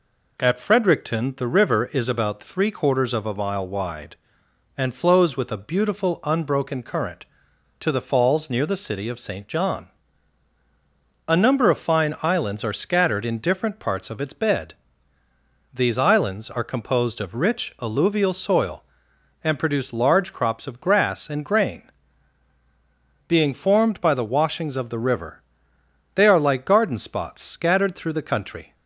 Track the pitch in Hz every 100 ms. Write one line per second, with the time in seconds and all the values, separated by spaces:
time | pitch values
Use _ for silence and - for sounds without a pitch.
0 | _ _ _ - 127 - - 226 208 156
1 | - 113 127 131 123 165 190 110 113 139
2 | 120 113 107 104 - - 208 - 143 135
3 | 123 117 107 98 101 101 92 98 90 78
4 | 76 - _ _ _ _ _ - 131 -
5 | 175 180 175 135 120 104 - 180 214 185
6 | 185 170 147 165 143 143 139 131 - 170
7 | 101 - - _ _ _ _ _ - 131
8 | - 131 123 151 - 120 156 190 - 98
9 | 107 120 - 98 101 160 190 95 90 _
10 | _ _ _ _ _ _ _ _ _ _
11 | _ _ - 165 220 277 233 147 - 160
12 | 151 - 160 180 110 104 113 - - 175
13 | 175 104 117 113 160 185 220 202 - 95
14 | - 120 139 - 220 131 78 - _ _
15 | _ _ _ _ _ _ _ 127 123 113
16 | 147 214 113 95 110 123 - 123 - 127
17 | 120 - 95 110 180 233 - - 117 110
18 | 185 208 190 190 - 175 92 73 _ _
19 | _ _ _ _ 160 147 160 143 123 113
20 | 127 175 180 - 117 113 - 117 180 202
21 | 107 95 - 151 143 214 156 85 - _
22 | _ _ _ _ _ _ _ _ _ _
23 | _ _ _ 165 151 131 190 208 226 190
24 | 170 131 107 135 156 - 160 131 120 117
25 | 123 120 80 - _ _ _ _ _ _
26 | _ - 208 180 143 131 - 202 220 113
27 | - 104 82 - - - 170 190 196 180
28 | 165 156 143 113 101 85 - _